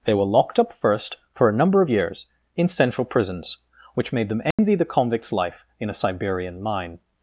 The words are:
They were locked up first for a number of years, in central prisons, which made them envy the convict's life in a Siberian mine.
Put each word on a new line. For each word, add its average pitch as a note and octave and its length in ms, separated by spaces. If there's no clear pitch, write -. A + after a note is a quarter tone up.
They A2 100
were G2 100
locked G#2+ 320
up A#3 160
first - 440
for B2 120
a G#2 60
number F#3 300
of C#3+ 80
years, G2+ 380
in F3 140
central B2+ 340
prisons, F#2 540
which - 180
made A2+ 160
them A2 160
envy G3+ 300
the E3+ 100
convict's A#2 480
life F2+ 320
in A2 80
a G2+ 100
Siberian F#2 600
mine. F#2 380